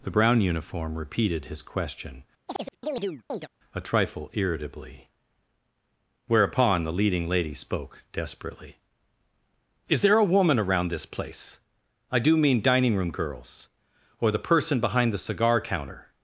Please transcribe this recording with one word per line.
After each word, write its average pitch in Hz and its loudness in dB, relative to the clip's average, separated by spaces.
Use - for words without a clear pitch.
The 95 -4
brown 113 4
uniform 82 -2
repeated 82 -2
his - -10
question, 67 -8
a 92 -6
trifle 90 -2
irritably. 73 -4
Whereupon 104 4
the 80 -2
leading 90 0
lady 85 0
spoke, - -8
desperately: - -10
"Is 139 4
there 202 6
a 226 4
woman 180 4
around 90 2
this 82 -4
place? - -10
I 127 0
do 151 4
mean 139 2
dining 127 2
room 90 0
girls, - -8
or 110 2
the 101 -2
person 151 2
behind 117 2
the 101 -4
cigar 113 0
counter." - -6